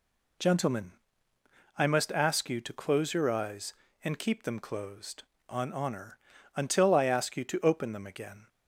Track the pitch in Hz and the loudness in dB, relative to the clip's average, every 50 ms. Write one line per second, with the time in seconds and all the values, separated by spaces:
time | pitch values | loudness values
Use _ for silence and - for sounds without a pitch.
0 | _ _ _ _ _ _ _ _ - 180 185 175 - 151 127 113 101 90 - _ | _ _ _ _ _ _ _ _ 2 4 4 4 2 0 0 -2 -6 -10 -18 _
1 | _ _ _ _ _ _ _ _ _ _ _ _ _ _ _ - 151 147 151 151 | _ _ _ _ _ _ _ _ _ _ _ _ _ _ _ 0 2 4 4 2
2 | 147 - - 156 147 160 151 - - - 127 117 117 - - - - - 147 147 | 0 0 0 2 2 2 2 -2 -4 -2 -4 -4 -4 -8 -14 -8 0 2 2 2
3 | 156 147 - 175 156 123 113 113 107 104 104 101 - - - _ _ _ _ _ | 2 0 -2 0 0 2 0 0 -2 -4 -8 -12 -12 -14 -14 _ _ _ _ _
4 | - 156 156 - - 117 - - - - 117 110 - - - 104 101 98 101 - | -6 -6 -6 -2 -2 -2 -2 -2 -4 -6 -6 -6 -8 -8 -8 -8 -8 -10 -14 -16
5 | 95 - - - - _ _ _ _ - 113 123 127 147 - 135 143 135 110 92 | -16 -16 -16 -16 -20 _ _ _ _ -8 -4 -4 -4 -4 -4 -4 -4 -4 -6 -8
6 | 95 113 - _ _ _ - - - - _ - 143 135 - - 185 196 185 147 | -12 -16 -18 _ _ _ -20 -20 -20 -10 _ -6 -4 0 4 6 6 8 8 6
7 | 135 131 127 123 123 - - 135 127 - - 185 - 160 156 - 139 117 107 101 | 6 4 2 2 0 -2 -6 -6 -6 -4 -4 2 4 4 4 4 -4 -6 -6 -8
8 | 98 98 95 - 107 101 101 104 107 _ _ _ _ | -10 -12 -12 -12 -12 -12 -14 -18 -20 _ _ _ _